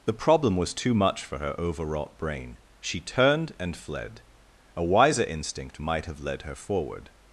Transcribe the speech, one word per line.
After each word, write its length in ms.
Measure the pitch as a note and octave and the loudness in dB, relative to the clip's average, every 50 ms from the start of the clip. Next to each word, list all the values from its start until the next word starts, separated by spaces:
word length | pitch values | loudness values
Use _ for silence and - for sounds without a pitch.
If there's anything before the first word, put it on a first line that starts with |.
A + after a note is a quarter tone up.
| _ | _
The 80 | - A2 | -2 -4
problem 440 | - - D#3+ D#3+ E3 C3+ A2+ F#2 | 0 6 6 6 6 6 4 4
was 160 | F2+ F2 - - | 2 0 0 -4
too 220 | - - B2+ A#2+ | -2 0 2 4
much 280 | G#2 G2 F#2+ - - - | 4 4 4 2 0 -8
for 140 | - - | -8 -6
her 160 | C2+ D2 C#2+ C#2+ - | -4 -4 -4 -2 -2
overwrought 580 | E2+ F2 D#2+ E2+ D#2+ D#2 D#2 D2+ D2 - - | -2 -2 -2 -2 -4 -2 -2 -4 -4 -6 -8
brain. 400 | - E2 D#2 D2 C2+ B1+ A#1+ A#1 - - _ - _ | -6 -6 -4 -4 -6 -10 -12 -16 -18 -20 _ -20 _
She 200 | - - - F2 | -8 -6 -6 -6
turned 540 | - - - - B2+ C#3 D3 D#3 E3 D#3 - - | -8 -4 2 4 6 6 4 2 -2 -6 -6 -6
and 180 | F2+ F2 D#2+ | -6 -6 -6
fled. 440 | - - - D2+ C2 A1+ A1 A2+ - - - - - - - _ _ _ _ - | -6 -8 -8 -8 -8 -8 -10 -12 -18 -20 -20 -20 -20 -20 -20 _ _ _ _ -6
A 80 | E2+ E2+ | -4 0
wiser 400 | E2+ F#2 G#2+ C3 D#3 C#3+ A#2+ A2 | 4 6 8 8 6 6 2 0
instinct 560 | - D#2+ D#2 C#2+ - - C#2+ C2+ C2 - | -2 -2 -6 -6 -8 -8 -8 -10 -10 -10
might 280 | - D2+ D#2+ E2 D#2+ D#2 | -6 -4 -2 -2 -2 -2
have 160 | E2+ D2+ C#2+ | -6 -10 -6
led 220 | C#2+ C#2+ C#2 C2+ - | -4 -6 -6 -4 -8
her 120 | D2 C2+ | -12 -12
forward. 540 | - - - G2+ F#2 D2+ A#1+ G1+ G1+ G1+ - - _ _ - | -12 -6 -2 -2 -2 -2 -4 -8 -12 -14 -18 -20 _ _ -20